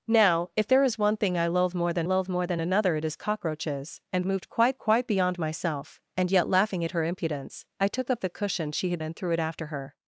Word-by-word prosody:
Now 190 -7 +5
if 215 -1 +1
there 265 +2 +6
is 245 -4 +2
one 210 0 +2
thing 190 -4 0
I 170 0 +2
loathe 180 +1 +1
more 175 -1 0
than 170 -1 -1
loathe 185 +2 +1
more 180 -1 -1
than 175 -2 -1
another 185 +1 +2
it 155 +1 -2
is 155 -1 -2
cockroaches, 160 -8 -4
and 180 -1 0
moved 195 0 -2
quite 245 +3 +3
quite 230 +3 +2
beyond 180 -4 +1
myself, 155 -2 -4
and 185 0 0
yet 185 -3 +4
laughing 185 -1 +2
at 165 - -2
her 170 -3 0
impudence, 160 -4 -4
I 195 - +4
took 255 +5 -4
up 250 -3 0
the 185 - -1
cushion 180 -5 -3
she 180 +4 -1
had 175 -2 -2
and 155 +1 -5
threw 180 -1 -3
it 165 - +1
after 160 0 -3
her. 140 -3 -7
180 Hz, 245 wpm, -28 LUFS, 165-200 Hz, -, there